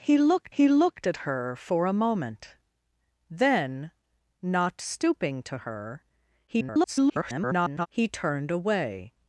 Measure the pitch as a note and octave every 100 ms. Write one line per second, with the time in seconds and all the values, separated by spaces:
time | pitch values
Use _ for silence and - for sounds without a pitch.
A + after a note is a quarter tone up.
0 | - D4 D4 F4+ - - C#4 C#4+ F4 -
1 | F#3 - - C3+ B2 B2 - E3+ F3+ G3
2 | A3+ G#3+ B2 A2 - _ _ _ _ _
3 | _ _ _ E3 C4+ A#3+ C3+ C3 D3+ _
4 | _ _ _ _ F3+ F3+ F3+ - - -
5 | E4 D#4+ D#3 C3+ - C3 A#2+ A2 G#2+ C3+
6 | _ _ _ _ _ A3+ - D4+ F4+ -
7 | C#4 - - C3 G#3 F3+ F3 D3 E3+ -
8 | A3+ - E3 C#3+ D3 F3 F#3+ G3+ C3 F#2+
9 | F#2 _